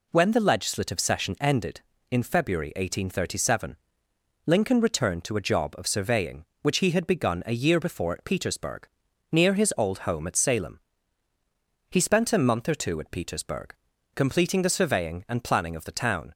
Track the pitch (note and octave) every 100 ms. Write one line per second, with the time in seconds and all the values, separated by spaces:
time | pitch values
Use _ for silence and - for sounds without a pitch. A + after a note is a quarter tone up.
0 | _ E3 F3+ A#3 G3 A2 - - F#2+ F#2
1 | - G2 - F#2+ C#3+ C3+ D#2+ - _ _
2 | _ B2 A#2 F3+ C#3+ E2+ D2+ - F#2+ -
3 | F#2+ - F2 F#2+ - A2+ D2 C2 _ _
4 | _ _ _ _ - F3+ A3 B3 A3 -
5 | A2+ E2+ - G#2+ - G2+ D2 - F#2 A2
6 | F#2+ A#2 D#2 C2+ - _ D3 - F#3+ E3+
7 | E3 F3+ G2+ E2+ - A#2 C#3+ E3+ E3+ -
8 | E2+ - - F#3 G#2+ - D2 G#1+ - _
9 | _ _ _ D#3+ F3+ G3 G#3+ - G2+ G2
10 | - D#2+ E2+ - - A#2 C#2+ G#1 _ _
11 | _ _ _ _ _ _ _ _ _ F#3+
12 | - G#3+ A3+ G3+ B2+ A2+ C#3+ D3+ - D#2+
13 | D2 F2+ E2 D#2 - C2 G1+ - _ _
14 | _ - C3+ F3 F3 F#3 F3+ - F3 G2+
15 | E2 F2 - A#2+ - A#2 E2 E2 - -
16 | A#2+ F2+ B1